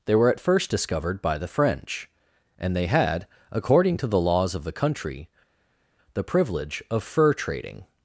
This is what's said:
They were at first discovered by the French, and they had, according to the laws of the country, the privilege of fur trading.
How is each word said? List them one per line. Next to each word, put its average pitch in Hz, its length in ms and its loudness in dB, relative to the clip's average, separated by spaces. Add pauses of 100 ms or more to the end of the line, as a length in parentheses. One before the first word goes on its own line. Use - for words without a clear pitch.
They 107 100 4
were 117 140 6
at - 100 0
first 185 300 0
discovered 90 520 -2
by 78 160 0
the 76 100 -6
French, - 600 -2 (480)
and 92 180 -2
they 90 120 0
had, 90 400 0 (240)
according 170 460 2
to - 100 -4
the 101 120 2
laws 87 360 2
of 78 80 -6
the 87 80 -6
country, 78 580 -4 (840)
the - 100 -2
privilege 87 640 -2
of 110 140 -2
fur 156 300 4
trading. 57 520 -8 (180)